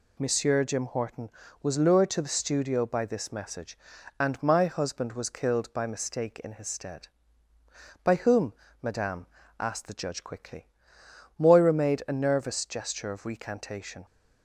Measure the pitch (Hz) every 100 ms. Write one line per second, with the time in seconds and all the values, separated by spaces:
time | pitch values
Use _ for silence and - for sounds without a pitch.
0 | _ - 135 - 151 139 135 135 127 127
1 | 120 - 113 - - - 147 139 160 185
2 | 190 - 143 - - 143 135 123 117 120
3 | 113 107 - 110 95 - 85 - - -
4 | - _ 139 127 147 165 180 - 143 -
5 | 120 113 117 - 127 120 113 120 113 110
6 | - 127 113 - 107 107 107 - 95 85
7 | - _ _ _ _ _ _ - - -
8 | - 180 240 240 135 - - _ 120 113
9 | 101 87 90 _ - _ 113 - - 101
10 | 92 87 - - - 82 _ _ _ -
11 | - - - - 160 175 170 156 147 143
12 | - 135 139 139 131 - - 117 - -
13 | 104 101 117 110 - 104 - 101 - 98
14 | 90 _ _ _